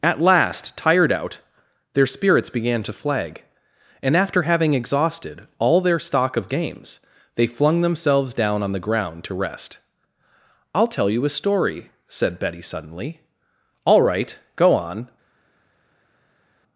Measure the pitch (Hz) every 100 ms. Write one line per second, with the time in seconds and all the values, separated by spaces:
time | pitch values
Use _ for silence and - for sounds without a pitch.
0 | 160 151 175 180 101 - - - 160 180
1 | 156 90 87 - _ _ _ _ _ 139
2 | 131 - 196 147 - 120 120 117 104 101
3 | 147 135 82 80 _ _ _ _ _ _
4 | 135 160 190 180 151 170 160 139 123 143
5 | 160 - 78 73 - _ 117 175 180 165
6 | - 135 127 - 95 147 143 71 - -
7 | _ _ _ - 120 - 147 170 175 165
8 | 151 139 135 117 107 104 101 98 101 110
9 | 90 82 - 92 90 - - - _ _
10 | _ _ _ _ _ _ _ 170 233 -
11 | 101 113 143 - 202 202 117 82 - _
12 | _ - 101 87 92 85 - 85 78 85
13 | 127 165 _ _ _ _ _ _ - 208
14 | 117 92 120 - _ - 180 120 85 98
15 | 127 _ _ _ _ _ _ _ _ _
16 | _ _ _ _ _ _ _